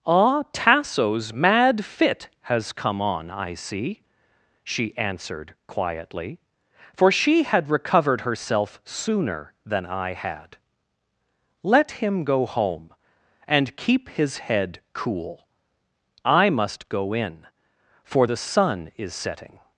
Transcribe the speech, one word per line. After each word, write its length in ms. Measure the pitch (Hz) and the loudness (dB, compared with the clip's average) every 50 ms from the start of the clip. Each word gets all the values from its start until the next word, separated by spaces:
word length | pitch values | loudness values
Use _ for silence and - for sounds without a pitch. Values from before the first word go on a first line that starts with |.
| _ | _
"Ah, 380 | 165 165 185 202 247 269 302 285 _ | 4 4 6 6 4 4 0 -4 _
Tasso's 800 | - - - 226 247 294 285 - - - 120 104 107 117 110 110 | -8 2 4 6 6 6 2 -2 0 0 2 2 0 -2 -4 -6
mad 540 | 110 120 160 185 214 233 247 262 247 208 196 | -4 2 2 4 4 6 4 4 2 0 -6
fit 440 | - - - 330 - - - - - _ _ | -8 -2 0 0 0 0 -4 -10 -20 _ _
has 320 | _ - 123 117 107 - - | _ 0 0 0 0 -4 -10
come 280 | - - 113 101 101 | -4 -2 -2 -2 0
on, 280 | 101 104 92 82 80 85 | 0 -2 -2 -4 -6 -10
I 240 | 92 98 98 87 87 | -8 -8 -8 -8 -8
see," 480 | - - - 107 98 113 165 220 _ _ _ _ _ _ _ _ _ _ _ _ _ _ | -10 -10 -8 -6 -6 -4 -6 -8 _ _ _ _ _ _ _ _ _ _ _ _ _ _
she 340 | - - - 117 104 - | -6 -4 -4 -4 -4 -4
answered 560 | - 110 101 95 90 - - 90 78 78 78 - _ _ | -6 -4 -4 -6 -8 -10 -12 -12 -12 -12 -16 -20 _ _
quietly, 720 | - - 107 92 87 85 80 85 _ - 87 82 104 165 - _ _ _ _ _ _ _ _ - - _ | -10 -6 -4 -4 -4 -4 -6 -10 _ -10 -10 -8 -8 -12 -14 _ _ _ _ _ _ _ _ -20 -20 _
for 160 | - 185 190 | 4 4 6
she 320 | 185 - - 294 311 330 285 | 6 4 2 4 4 2 2
had 260 | - - 185 156 143 | 2 0 0 2 0
recovered 520 | 151 143 _ - - 175 147 143 127 117 | -2 -2 _ 4 2 4 4 4 0 0
herself 600 | - 123 117 - - - 113 104 104 - - - _ | -2 -6 -6 -6 -2 0 0 0 0 -2 -6 -20 _
sooner 680 | - - - - 220 214 208 165 107 85 76 73 - _ _ _ | -14 -12 -6 -4 -2 0 0 0 -2 -4 -6 -10 -14 _ _ _
than 200 | 107 104 95 87 | -4 -4 -4 -2
I 280 | 90 92 95 92 92 90 | -4 -6 -4 -4 -6 -6
had. 440 | - - 92 78 76 80 - - _ _ _ _ _ _ _ _ _ _ _ _ _ _ _ _ _ _ _ _ _ | -6 -8 -8 -8 -8 -14 -20 -20 _ _ _ _ _ _ _ _ _ _ _ _ _ _ _ _ _ _ _ _ _
"Let 300 | - 180 226 285 302 - | 0 4 4 4 4 2
him 320 | - - 226 208 202 185 151 | -4 -4 -2 -2 -2 -2 0
go 220 | 139 135 131 127 | 0 2 0 0
home 480 | 113 - 120 107 95 85 78 80 82 - _ _ _ _ _ _ _ _ _ _ | 0 0 0 0 0 -2 -6 -10 -20 -20 _ _ _ _ _ _ _ _ _ _
and 280 | - 151 143 139 127 _ | -2 0 0 0 -2 _
keep 340 | - - - 247 262 _ - | -6 0 0 0 0 _ -6
his 300 | - - 151 139 - - | -2 -2 -2 -2 -2 -10
head 400 | - - 117 101 95 90 85 - _ _ _ | -4 -2 -2 0 0 -2 -8 -16 _ _ _
cool. 540 | - - 123 104 87 82 87 170 _ _ _ _ _ _ _ _ _ _ _ _ _ _ _ _ _ _ | -6 -4 -4 -4 -4 -6 -8 -12 _ _ _ _ _ _ _ _ _ _ _ _ _ _ _ _ _ _
I 240 | 123 143 170 196 208 | 4 6 6 6 4
must 400 | 160 113 104 101 - - - _ | 4 2 0 -2 -4 -14 -10 _
go 240 | - 101 98 98 107 | -4 -4 -2 -2 -2
in, 320 | 117 113 87 80 80 - - _ _ _ _ _ _ _ _ _ _ _ | -2 -4 -4 -6 -12 -20 -20 _ _ _ _ _ _ _ _ _ _ _
for 220 | - - 139 | -2 4 4
the 140 | 123 117 120 | 4 4 4
sun 540 | - - - - 208 196 165 107 90 80 80 _ | -2 -4 0 2 2 2 2 0 -4 -8 -12 _
is 160 | - 107 87 | -10 -10 -10
setting." 460 | - - - 95 78 - - - - 95 _ _ _ | -8 -8 -8 -8 -8 -8 -14 -20 -20 -20 _ _ _